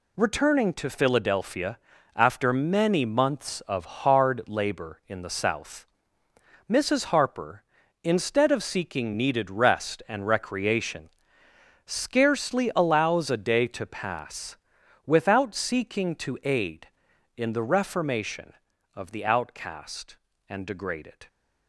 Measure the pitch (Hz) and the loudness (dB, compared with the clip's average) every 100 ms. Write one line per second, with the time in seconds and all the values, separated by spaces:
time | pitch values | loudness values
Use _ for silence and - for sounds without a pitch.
0 | _ - 220 - 294 285 208 - 139 - | _ -2 -2 2 2 4 2 -2 -8 2
1 | 135 123 101 98 - 92 90 117 _ _ | 4 4 2 -2 -2 -6 -6 -8 _ _
2 | _ - 123 - 127 127 151 196 214 180 | _ 4 4 6 0 2 0 2 2 2
3 | 120 110 135 147 - - - 95 - - | 2 2 2 0 -8 -12 -4 -6 -6 -2
4 | 139 135 131 123 - 107 104 90 82 78 | 4 6 4 0 -4 -2 -2 -4 -10 -14
5 | _ 95 87 - 98 76 - - _ _ | _ -10 -8 -2 -2 -2 -10 -20 _ _
6 | _ _ _ _ _ _ - 247 - 285 | _ _ _ _ _ _ 0 0 2 -2
7 | - 165 135 - 76 95 _ _ _ _ | 2 2 2 -2 -12 -14 _ _ _ _
8 | 165 175 - 285 294 269 - 190 160 139 | 0 0 2 2 4 2 -2 -4 -4 -4
9 | 117 104 135 120 95 98 120 87 - - | -4 0 0 0 -4 4 4 4 -2 -12
10 | - 107 98 110 - 95 104 113 - 80 | -10 -6 0 0 0 -2 0 0 -2 -12
11 | 78 _ _ _ _ _ _ _ - - | -18 _ _ _ _ _ _ _ -12 -10
12 | - 254 277 277 - 247 247 - 170 151 | 0 4 4 2 -2 -2 0 2 4 4
13 | 160 170 143 120 101 117 120 - 110 - | 4 2 0 -2 2 2 2 -4 -10 -8
14 | 101 82 73 - - - _ _ _ _ | -8 -8 -10 -14 -14 -16 _ _ _ _
15 | - 156 196 226 277 - - 247 233 - | 2 2 6 4 2 -6 -2 -2 -2 -4
16 | 185 160 - 123 139 135 92 78 - _ | -4 -4 -8 -6 -2 -2 -2 -8 -20 _
17 | _ _ _ - 117 113 117 185 196 185 | _ _ _ -6 -4 -2 0 0 0 -4
18 | 151 117 101 - - _ _ _ _ - | -2 -4 -6 -12 -16 _ _ _ _ -14
19 | 92 110 104 120 120 - 92 78 71 - | -12 -6 0 0 0 -12 -12 -12 -14 -16
20 | - - _ _ _ 98 95 92 92 80 | -16 -20 _ _ _ -10 -8 -6 -6 -6
21 | 76 _ - _ _ _ | -10 _ -20 _ _ _